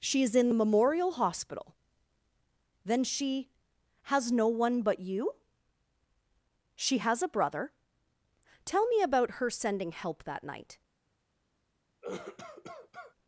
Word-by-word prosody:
She 270 Hz, -1 st, +3 dB
is 250 Hz, -2 st, 0 dB
in 245 Hz, -1 st, +6 dB
the 235 Hz, -, +3 dB
Memorial 230 Hz, -, +4 dB
Hospital." -, -, -4 dB, 1.1 s
"Then 235 Hz, +6 st, +1 dB
she 270 Hz, +1 st, -2 dB, 0.5 s
has 275 Hz, -4 st, 0 dB
no 225 Hz, -3 st, +3 dB
one 235 Hz, +1 st, +1 dB
but 205 Hz, -4 st, 0 dB
you?" 190 Hz, -, -4 dB, 1.4 s
"She 260 Hz, -2 st, +1 dB
has 225 Hz, -, 0 dB
a 365 Hz, -, -3 dB
brother." -, -, -1 dB, 0.9 s
"Tell 405 Hz, +5 st, +2 dB
me 460 Hz, -3 st, +3 dB
about 265 Hz, -9 st, +1 dB
her 240 Hz, -, 0 dB
sending 200 Hz, -6 st, -3 dB
help 165 Hz, -1 st, -8 dB
that -, -, -9 dB
night. -, -, -13 dB
240 Hz, 115 wpm, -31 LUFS, 220-275 Hz, 1.4 s, in